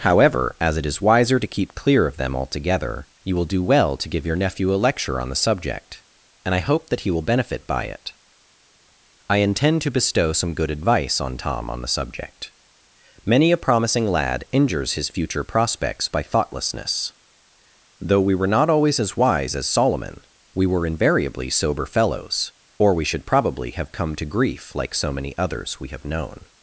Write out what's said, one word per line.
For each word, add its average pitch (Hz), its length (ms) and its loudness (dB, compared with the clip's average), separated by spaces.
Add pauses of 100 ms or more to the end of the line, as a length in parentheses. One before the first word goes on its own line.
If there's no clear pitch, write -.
However, 90 580 4
as 80 180 0
it 76 100 -4
is 71 120 -4
wiser 117 380 4
to 113 180 -4
keep 95 200 -2
clear 127 320 4
of 71 100 -4
them 67 180 -2
altogether, 69 720 -4 (160)
you 95 120 -2
will 87 180 0
do 92 80 2
well 90 360 4
to - 120 -8
give 76 160 -4
your 80 100 0
nephew 95 380 0
a 98 100 0
lecture 76 380 -2
on 64 80 -6
the 67 60 -6
subject, 87 680 -4 (400)
and 92 120 0
I 90 40 2
hope 139 300 0
that 123 120 -2
he 98 100 -2
will 82 100 0
benefit 117 460 -2
by 62 160 -2
it. 52 300 -12 (1160)
I 101 100 4
intend 139 420 2
to 143 100 -2
bestow 101 400 2
some 85 220 -2
good 78 180 -2
advice 78 480 0
on 65 180 -4
Tom 58 320 -4
on 60 120 -6
the 62 60 -6
subject. - 680 -8 (720)
Many 139 260 6
a 175 60 4
promising 117 500 2
lad 71 460 0
injures 101 400 2
his - 160 -4
future 76 340 -4
prospects - 640 -2
by 78 160 -2
thoughtlessness. - 880 -4 (880)
Though 98 220 4
we 98 140 2
were 95 120 0
not 120 220 2
always 151 320 2
as 98 160 -2
wise 87 360 2
as 69 140 -4
Solomon, 71 540 0 (340)
we 95 100 4
were 90 220 2
invariably 80 640 0
sober 69 360 0
fellows, 90 680 -2 (240)
or 101 160 6
we 82 100 2
should 76 220 -4
probably 73 460 0
have - 200 -8
come 78 240 -4
to 80 100 -6
grief 98 500 -2
like 69 200 -4
so 78 160 -2
many 69 260 -6
others 67 440 -4
we 69 80 -10
have - 160 -12
known." 73 400 -6 (180)